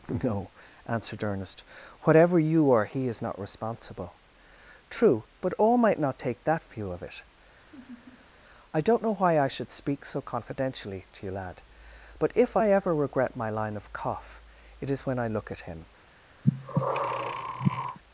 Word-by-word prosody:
"No," 100 -8 -2 0.4
answered 115 -1 -2
Ernest. 100 -3 -4 0.4
"Whatever 165 +3 +8
you 155 -3 +5
are 105 -4 +6
he 130 +6 -3
is 115 -4 -2
not - - -5
responsible." 110 +4 -6 0.7
"True, 110 - +4 0.2
but 185 - -1
all 225 +3 +5
might 220 -9 +5
not 135 -3 -1
take 125 -3 -5
that 160 0 +1
view 105 - -9
of 90 - -11
it. - - -11 1.5
I 155 - +1
don't 225 +7 +4
know 220 -1 0
why 180 -5 +4
I 140 -2 +4
should 125 -2 -2
speak 140 -1 -2
so 140 - 0
confidentially 120 -5 -5
to 105 - -11
you, 95 - -7
lad, 95 -4 -10 0.6
but 155 - +1
if 240 -2 +4
I 210 +2 +4
ever 195 -3 +4
regret 135 -4 0
my 115 -3 -4
line 110 -1 -4
of 100 - -15
cough - - -7 0.4
it 140 0 -6
is 135 0 -2
when 130 -2 -1
I 120 -1 -1
look 110 -2 -5
at - - -6
him. 85 -2 -14
130 Hz, 160 wpm, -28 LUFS, 105-160 Hz, 1.5 s, Whatever